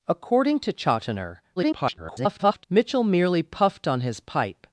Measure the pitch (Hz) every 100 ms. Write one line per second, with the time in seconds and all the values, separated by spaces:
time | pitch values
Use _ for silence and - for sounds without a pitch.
0 | - - - 240 269 294 - - - 113
1 | - 104 87 90 _ - 302 - 135 -
2 | 80 - 143 - 202 - - 196 240 254
3 | 226 180 180 175 160 - 196 - 160 127
4 | 123 110 - 151 107 - _